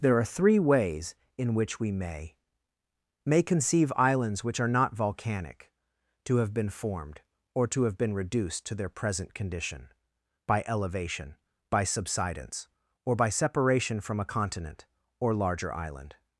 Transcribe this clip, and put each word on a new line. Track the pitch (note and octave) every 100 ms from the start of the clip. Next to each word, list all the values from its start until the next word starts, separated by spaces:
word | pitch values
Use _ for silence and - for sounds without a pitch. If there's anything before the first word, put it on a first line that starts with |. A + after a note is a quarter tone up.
There | C3+ A#2
are |
three | A2 - G3 G#3+
ways | D3+ C#3 F#2+ D#2 E2 - _ -
in | B2
which | A2 A2 -
we | A2
may | G2 F2 D#2 D#2 _ _ _ _ _ _ _ _ _ -
may | D#3+
conceive | E3+ F3 B2 E3+ D3 -
islands | C3 C3+ A2+ G2+
which | A#2 A#2
are | A#2+
not | B2 C3 G#2+
volcanic | G#2+ G2+ A#2 G2+ D#2 - - _ _ _ _ _
to | - B2
have | A2
been | A2 G#2
formed, | - A2 F#2 D2 - _ _ _
or | C3 A#2+
to | C3+
have | A#2+ F#2+
been | A#2
reduced | G2 F#2 A#2+ F#2 - -
to | G#2
their | F#2
present | - A2 G2 F#2
condition, | - G2 F2 - C#2 C2+ _ _ _ _ _ -
by | G#2 -
elevation, | A2 F#2+ F#2 E2+ - C#2+ - _ _ _
by | G#2+
subsidence, | G2 - F#2 - F2+ C2+ B1 - - _ _ _
or | - A#2
by | A2+
separation | - D3+ D3 C3 C3 - A2
from | - G#2+
a | G2
continent | A2+ G2+ F2+ D#2+ - - _ _ _
or | A#2+
larger | G#2+ F#2 F2 F2+
island. | E2 D#2+ C#2 D2 - _